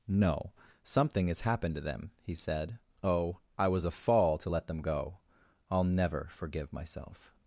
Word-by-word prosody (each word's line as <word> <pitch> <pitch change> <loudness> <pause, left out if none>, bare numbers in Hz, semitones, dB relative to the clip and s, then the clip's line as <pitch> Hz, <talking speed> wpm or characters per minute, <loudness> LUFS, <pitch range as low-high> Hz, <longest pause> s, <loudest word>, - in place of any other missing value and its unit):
"No, 100 -4 +2 0.3
something 135 -10 +4
has 85 +3 +1
happened 115 -8 0
to 75 - -5
them," 75 0 -6
he - - -7
said. 80 +6 0 0.2
"Oh, 85 -1 +1 0.2
I 95 - +4
was 95 -1 +2
a 85 - 0
fall 100 -7 +5
to 90 - -6
let 85 -1 -1
them 80 -1 -5
go. 80 +4 -3 0.5
I'll 95 -1 +3
never 90 -4 +1
forgive - - -7
myself. - - -8
90 Hz, 170 wpm, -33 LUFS, 80-95 Hz, 0.5 s, fall